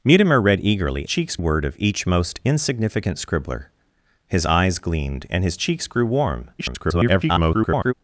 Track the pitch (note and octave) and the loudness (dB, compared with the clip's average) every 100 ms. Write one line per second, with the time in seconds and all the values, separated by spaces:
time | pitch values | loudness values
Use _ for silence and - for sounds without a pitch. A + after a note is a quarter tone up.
0 | A#2+ F#3 G3 C3+ G2+ G2 G2+ G2+ D#2 C#2 | 6 4 6 4 4 4 2 0 0 -4
1 | - - E3 - E2+ D#2 C#2+ - G#2 G2 | -4 -4 -4 -4 0 0 -2 -2 -2 0
2 | - F2+ F2 - A#2+ D3+ - A#2 A2 G#2+ | 0 0 0 -4 -2 0 -2 -2 -2 -2
3 | G2+ D2+ - D#2+ C#2 B1 - _ _ _ | -4 -6 -4 -4 -4 -10 -10 _ _ _
4 | _ _ _ F#2 D#2 E2+ F#2 F2 - D#2+ | _ _ _ -2 2 2 2 0 -4 -4
5 | C#2 C2+ - F2+ F#2 - - E3 - A#2+ | -4 -6 -4 -2 -2 -2 -4 -4 -4 -2
6 | A#2 C3 C3 B1+ - - - - E2 E2+ | 0 0 -2 -4 -10 -10 -10 -4 -2 0
7 | A#2+ F#3 D#3 E2+ D#2+ G#2 A2 B2 G#2+ B2 | 2 2 2 2 2 2 2 0 0 -2